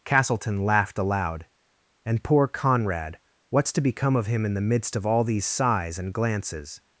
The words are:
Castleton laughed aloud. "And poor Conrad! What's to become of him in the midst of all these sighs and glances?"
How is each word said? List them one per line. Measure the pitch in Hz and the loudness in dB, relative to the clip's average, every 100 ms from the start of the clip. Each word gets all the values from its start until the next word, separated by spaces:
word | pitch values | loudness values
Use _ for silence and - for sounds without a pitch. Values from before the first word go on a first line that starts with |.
Castleton | - 135 131 113 - 101 | 2 2 2 -2 0 0
laughed | 101 107 101 - | 2 2 2 -2
aloud. | 98 98 87 82 - _ _ _ _ _ | 0 0 -2 -6 -12 _ _ _ _ _
"And | 113 117 | -2 -2
poor | - 147 139 | 2 2 2
Conrad! | - 139 123 104 85 80 80 _ _ _ | 0 0 2 0 -4 -6 -12 _ _ _
What's | 131 - | 0 0
to | - | 0
become | 139 - 139 | 0 0 2
of | 131 104 | 2 2
him | 117 | 0
in | 107 | 0
the | 101 | 0
midst | 104 117 - | 2 0 0
of | 110 | -4
all | 104 113 | 0 0
these | 117 107 | 2 -2
sighs | - - 127 104 85 85 | -2 0 0 0 -2 -6
and | 95 | -6
glances?" | 92 117 104 - 80 73 - _ _ | -2 -2 -2 -6 -10 -12 -18 _ _